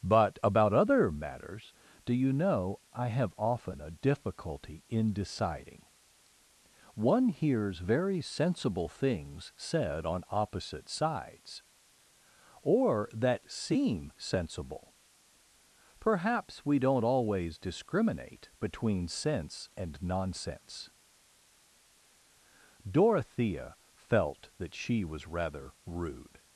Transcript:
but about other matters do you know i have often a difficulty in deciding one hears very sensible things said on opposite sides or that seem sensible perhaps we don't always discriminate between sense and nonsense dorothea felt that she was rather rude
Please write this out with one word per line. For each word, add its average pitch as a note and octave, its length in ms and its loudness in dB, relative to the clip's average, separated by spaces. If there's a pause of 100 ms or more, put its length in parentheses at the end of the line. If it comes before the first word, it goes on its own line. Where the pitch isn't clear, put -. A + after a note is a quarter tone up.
but G#2 380 6
about G#2+ 320 4
other G3+ 380 4
matters D2+ 600 -10 (320)
do B2 80 2
you C3 200 2
know C3+ 460 0 (120)
i B2 180 -4
have A2+ 280 0
often G#2+ 420 -2
a D#2 120 -10
difficulty E2+ 960 -4
in A2 240 2
deciding - 720 -6 (1080)
one G3 340 4
hears A2 500 0
very D#3 420 0
sensible B2 680 -2
things E2 680 -4
said F#2+ 500 -2
on F2+ 260 -2
opposite - 580 -4
sides - 720 -6 (1040)
or D#3+ 480 4
that A#2+ 380 0
seem A2+ 680 0
sensible - 760 -6 (1040)
perhaps G#3+ 640 0
we C#3+ 140 4
don't C3 240 4
always G#2+ 560 0
discriminate A#2+ 880 -4 (100)
between G2+ 480 -2
sense - 680 -4
and D#2 240 -8
nonsense F#2 880 -6 (2000)
dorothea A#2 840 2 (180)
felt D#2+ 640 0
that - 160 -8
she A2+ 320 -2
was D#2 220 -8
rather D#2 460 -6 (120)
rude E2 540 -8 (160)